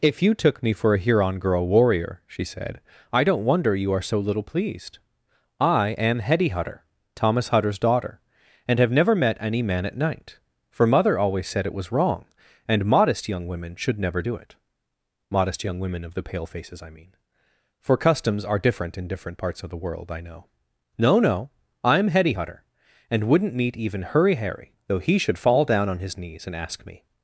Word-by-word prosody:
"If 155 Hz, +2 st, +2 dB
you 210 Hz, +3 st, +6 dB
took 155 Hz, -, +1 dB
me 110 Hz, -2 st, +2 dB
for 105 Hz, 0 st, +2 dB
a -, -, +1 dB
Huron 95 Hz, -2 st, +2 dB
girl, 90 Hz, -1 st, 0 dB
warrior," 95 Hz, -4 st, +3 dB
she -, -, -7 dB
said, -, -, -10 dB, 0.3 s
"I -, -, +5 dB
don't 100 Hz, -, +1 dB
wonder 175 Hz, -, +3 dB
you 95 Hz, 0 st, -2 dB
are 95 Hz, -1 st, 0 dB
so 105 Hz, +2 st, -2 dB
little 105 Hz, +1 st, -2 dB
pleased. 180 Hz, -, -6 dB, 0.6 s
I 105 Hz, 0 st, +3 dB
am 115 Hz, +2 st, 0 dB
Hetty 160 Hz, -, +2 dB
Hutter, 85 Hz, -2 st, -7 dB, 0.3 s
Thomas 110 Hz, +2 st, 0 dB
Hutter's 105 Hz, -3 st, +2 dB
daughter, 120 Hz, +4 st, 0 dB, 0.5 s
and 125 Hz, 0 st, +2 dB
have 125 Hz, -2 st, +5 dB
never 160 Hz, -, +5 dB
met 125 Hz, -, +1 dB
any 110 Hz, +2 st, -2 dB
man 95 Hz, -4 st, -2 dB
at 100 Hz, -, -7 dB
night, 155 Hz, +3 st, -4 dB, 0.3 s
for -, -, +3 dB
mother -, -, +4 dB
always 95 Hz, -2 st, -1 dB
said 100 Hz, -2 st, -2 dB
it -, -, -6 dB
was 95 Hz, -3 st, -8 dB
wrong, -, -, 0 dB, 0.4 s
and 110 Hz, -3 st, +2 dB
modest 155 Hz, -, +3 dB
young 90 Hz, -4 st, -5 dB
women 85 Hz, -1 st, -9 dB
should 105 Hz, -, -3 dB
never 90 Hz, -2 st, -2 dB
do 120 Hz, +1 st, -4 dB
it; -, -, -23 dB, 0.7 s
modest 95 Hz, -1 st, -1 dB
young 90 Hz, -2 st, -5 dB
women 90 Hz, -2 st, -6 dB
of 85 Hz, -, -14 dB
the -, -, -6 dB
pale -, -, -7 dB
faces, -, -, -13 dB
I 80 Hz, 0 st, -16 dB
mean; 80 Hz, +4 st, -24 dB, 0.7 s
for 130 Hz, -, +3 dB
customs 115 Hz, -11 st, +1 dB
are 105 Hz, 0 st, 0 dB
different 90 Hz, -5 st, -1 dB
in 90 Hz, -1 st, -8 dB
different 90 Hz, -2 st, -9 dB
parts -, -, -6 dB
of -, -, -10 dB
the 85 Hz, -, -11 dB
world, 85 Hz, -1 st, -8 dB
I 80 Hz, -, -8 dB
know. 85 Hz, -4 st, -17 dB, 0.5 s
No, -, -, +6 dB
no; -, -, +1 dB, 0.3 s
I'm 195 Hz, +12 st, +4 dB
Hetty 185 Hz, -, +3 dB
Hutter, 85 Hz, -3 st, -8 dB, 0.4 s
and 110 Hz, -1 st, -1 dB
wouldn't 180 Hz, +5 st, +3 dB
meet 125 Hz, -1 st, -1 dB
even 110 Hz, -3 st, -5 dB
Hurry 165 Hz, -, +3 dB
Harry, 100 Hz, -, -8 dB
though 95 Hz, -2 st, 0 dB
he 175 Hz, -, +2 dB
should 190 Hz, -, -1 dB
fall 125 Hz, +4 st, +5 dB
down 105 Hz, -8 st, +1 dB
on 95 Hz, -2 st, -4 dB
his 95 Hz, 0 st, -8 dB
knees 85 Hz, -2 st, -13 dB
and 90 Hz, -, -8 dB
ask 80 Hz, -1 st, -8 dB
me! -, -, -19 dB
105 Hz, 205 wpm, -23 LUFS, 90-125 Hz, 0.7 s, you